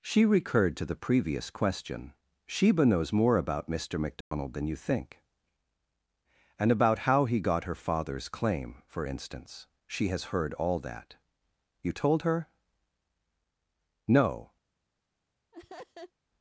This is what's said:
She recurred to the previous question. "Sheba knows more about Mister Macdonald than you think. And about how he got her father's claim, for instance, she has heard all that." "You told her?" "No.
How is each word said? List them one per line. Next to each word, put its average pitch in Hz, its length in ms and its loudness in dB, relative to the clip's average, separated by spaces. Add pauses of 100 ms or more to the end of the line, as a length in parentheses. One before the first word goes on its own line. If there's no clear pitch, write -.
She - 240 4
recurred 127 520 4
to 85 80 -4
the 73 100 -4
previous 78 560 -2
question. 67 640 -4 (320)
"Sheba 170 400 4
knows 85 260 4
more 110 240 4
about 76 320 -2
Mister 80 300 -4
Macdonald 71 540 -6
than 71 120 -4
you 78 100 -2
think. - 460 -6 (1400)
And 107 140 2
about 110 280 4
how 135 260 4
he 117 140 0
got 85 260 0
her 85 100 -4
father's 78 520 -4
claim, 69 600 -4
for 80 180 -6
instance, - 600 -12 (180)
she - 220 -4
has 90 260 -4
heard 82 220 -2
all 85 240 -2
that." 60 380 -12 (680)
"You 87 100 -2
told 151 300 0
her?" 165 260 -2 (1600)
"No. 101 440 2 (1900)